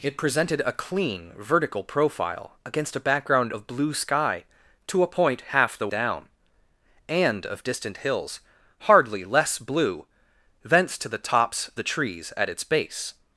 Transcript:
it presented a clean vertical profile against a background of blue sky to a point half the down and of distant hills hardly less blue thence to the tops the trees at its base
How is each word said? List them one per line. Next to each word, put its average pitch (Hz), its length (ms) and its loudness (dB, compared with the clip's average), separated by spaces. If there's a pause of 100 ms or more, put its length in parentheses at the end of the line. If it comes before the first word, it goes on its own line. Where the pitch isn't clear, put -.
it 139 160 -4
presented 147 440 0
a 127 100 0
clean 113 680 -6
vertical 113 460 0
profile 98 800 -2
against 151 300 -4
a 135 40 -2
background 135 540 2
of 107 160 -10
blue 143 260 -2
sky 135 520 -2 (420)
to 185 160 2
a 170 60 4
point 151 400 2
half 131 280 4
the 107 120 -2
down 101 420 -2 (760)
and 147 380 0
of - 180 -8
distant 117 360 -6
hills 107 420 -4 (400)
hardly 120 420 6
less 110 360 2
blue 110 480 -2 (560)
thence 165 360 2
to 123 100 -8
the 107 100 -6
tops - 580 0
the - 60 -6
trees 90 520 -4
at 101 140 0
its 87 160 -8
base - 480 -2 (240)